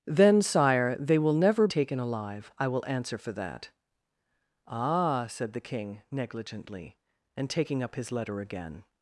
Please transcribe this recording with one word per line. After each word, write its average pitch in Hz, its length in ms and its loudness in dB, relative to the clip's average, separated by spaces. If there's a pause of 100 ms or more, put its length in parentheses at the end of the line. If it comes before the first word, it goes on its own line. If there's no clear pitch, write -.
"Then, 202 360 8
sire, 131 540 4
they 156 220 2
will 156 160 2
never 208 340 4
taken 143 340 -2
alive, 107 580 -6
I 135 100 0
will 127 180 -2
answer 123 320 -4
for 113 140 -8
that." 92 380 -10 (960)
"Ah!" 135 600 -2
said 113 260 -8
the 120 80 -6
king, 107 500 -8
negligently, 110 880 -10 (380)
and 135 140 -6
taking 147 320 -2
up 120 140 -8
his 123 180 -8
letter 107 280 -4
again. 90 440 -10 (160)